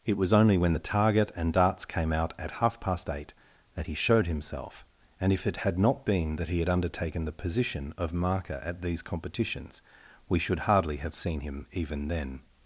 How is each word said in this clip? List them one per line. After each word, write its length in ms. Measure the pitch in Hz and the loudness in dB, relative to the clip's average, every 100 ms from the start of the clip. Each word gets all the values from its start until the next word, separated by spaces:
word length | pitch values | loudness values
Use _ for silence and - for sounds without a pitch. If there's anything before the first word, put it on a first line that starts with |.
It 140 | - 98 | 0 0
was 160 | 92 | 4
only 240 | 107 110 95 | 6 8 6
when 160 | 87 | 4
the 80 | 78 | 2
target 520 | - 104 107 107 107 | 0 2 4 4 0
and 180 | - 85 | 0 0
darts 320 | 92 92 92 | 4 4 2
came 280 | - - 80 | -6 -2 0
out 200 | 80 80 - | 0 -2 -4
at 240 | 80 - | -10 0
half 160 | 117 - | -2 0
past 300 | - 87 - | -4 -4 -4
eight 240 | 73 76 - _ _ _ | -8 -10 -20 _ _ _
that 120 | - | -8
he 100 | 80 | -6
showed 320 | 78 - 113 85 | -4 4 4 4
himself, 580 | 78 73 67 - - - _ _ _ | -2 -4 -8 -10 -14 -20 _ _ _
and 140 | 95 | 2
if 140 | 95 107 | 2 0
it 120 | 85 | -2
had 200 | 101 87 | -2 4
not 260 | 107 139 | 2 2
been 320 | - 95 80 78 | 0 0 0 -2
that 120 | 80 | -2
he 100 | 85 | 0
had 100 | 85 | 2
undertaken 560 | 90 87 - 90 87 | 2 0 -4 -4 -4
the 80 | 78 | -6
position 640 | - 92 101 123 80 71 - | -6 -4 -2 -2 -4 -8 -6
of 160 | 85 | -4
marker 480 | 85 90 95 - 71 | 0 0 0 -4 -8
at 200 | 82 90 | -8 -6
these 180 | 87 85 | -4 -4
competitions, 800 | - 85 78 - 110 - 71 - _ - - - - | -4 -6 -6 -4 -4 -4 -10 -16 _ -20 -20 -20 -2
we 100 | 85 | 0
should 220 | - 87 | 0 -2
hardly 380 | - 101 78 71 | 4 2 2 -4
have 160 | 76 | -4
seen 260 | - 92 78 | -4 -4 -4
him 260 | 71 67 - | -6 -8 -8
even 360 | 92 76 73 73 | -6 -4 -4 -2
then. 340 | 85 67 65 - _ | -4 -4 -10 -16 _